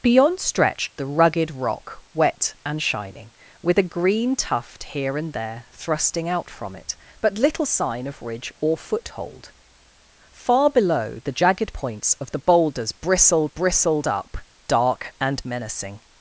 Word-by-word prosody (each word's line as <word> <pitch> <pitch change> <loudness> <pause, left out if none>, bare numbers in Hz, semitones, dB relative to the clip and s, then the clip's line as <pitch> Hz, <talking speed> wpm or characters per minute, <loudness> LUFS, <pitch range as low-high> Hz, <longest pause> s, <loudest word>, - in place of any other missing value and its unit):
Beyond 265 +9 +5
stretched - - 0
the 140 - -5
rugged 160 +2 +3
rock, 130 -3 -6
wet - - +2
and 150 +1 -4
shining, 105 -3 -3 0.3
with 175 +2 +1
a 200 - +6
green 195 +9 0
tuft 120 - -3
here 135 -1 -4
and 155 +2 -4
there 115 -2 -8
thrusting 165 +1 -1
out 175 0 -3
from - - -11
it, - - -7 0.3
but 215 -2 +1
little 290 +5 +1
sign 125 - -1
of 140 - -10
ridge 115 +1 -8
or 155 +1 +1
foothold. 435 - -8 0.8
Far 270 +4 +3
below 170 - +1
the 140 - -4
jagged 185 - +2
points 115 -6 0
of 130 -4 -9
the - - -4
boulders 150 -8 +3
bristled 170 -3 +5
bristled 165 -2 +2
up, - - -3 0.3
dark 125 +2 +1
and 135 -1 0
menacing. 110 -4 -7
155 Hz, 150 wpm, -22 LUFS, 125-185 Hz, 0.8 s, a